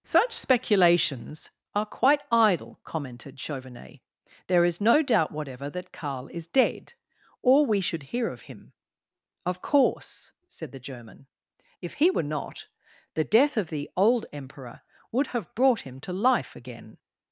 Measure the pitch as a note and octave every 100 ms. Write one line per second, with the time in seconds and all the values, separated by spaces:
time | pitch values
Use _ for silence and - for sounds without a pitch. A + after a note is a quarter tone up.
0 | - F4 B4 - - B3 - G3 F3 F3
1 | - B2+ B2 D3+ - _ _ G#3 G#3+ -
2 | C4+ D4 - A#3 G#3+ F3 A#2 - - D#3+
3 | C#3 B2 C#3+ C3+ - C#3 B2+ A#2+ C3 -
4 | _ _ _ - - F3+ F3 E3+ G#3 C#4+
5 | C4 G#3 D#3+ D3+ C#3+ B2 C#3+ F3 - -
6 | D3 C3 C3+ E3+ E3 C4+ G3+ - - _
7 | _ _ _ _ B3 C#4 C#4 G#3 F3+ E3
8 | C3+ A#3+ G#3+ A#2+ - A2 A#2 _ _ _
9 | _ _ _ _ F3 F3+ - C#4+ A3+ C#3
10 | - - - _ _ - C#3+ C3 B2+ B2
11 | A2+ - C#3+ _ _ _ _ _ F3 -
12 | E4+ C4 D3 D3+ - - - _ _ _
13 | _ - D3+ A3 C#4+ B3 F3 D#3 D3 -
14 | G#3 B3 - C#3+ C3+ - B2 C#3 _ _
15 | _ A#3+ C#4 A#3+ F3 - C4 A#3 C3+ B2+
16 | - F#3 A#3+ G#3+ C3 - A#2+ A#2 A2 A2+
17 | _ _ _